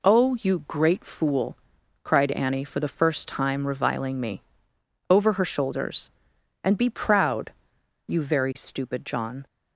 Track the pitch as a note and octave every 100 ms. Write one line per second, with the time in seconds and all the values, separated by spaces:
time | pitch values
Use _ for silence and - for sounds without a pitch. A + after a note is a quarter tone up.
0 | F#3+ A3+ C4 B3+ F#3+ F3+ D3 D3+ D#3 F#3
1 | - - D3+ C#3 A#2 - _ _ _ _
2 | - D3+ C#3 - C3+ C3+ C#3 C#3 C#3+ -
3 | E3 D#3 - - C3+ C#3 C#3 C3+ B2+ C3
4 | C3+ C3 A#2 G2 _ _ _ _ _ _
5 | _ G3 G#3 F#3+ C#3+ - C3+ C3+ - -
6 | - _ _ _ _ _ F#3+ G3 B3 -
7 | - G#3 D3+ A2+ - _ _ _ _ _
8 | - E3 C#3+ D3 C3 B2+ - - B2+ B2+
9 | C#3+ B2+ A2+ B2+ C3+ _ _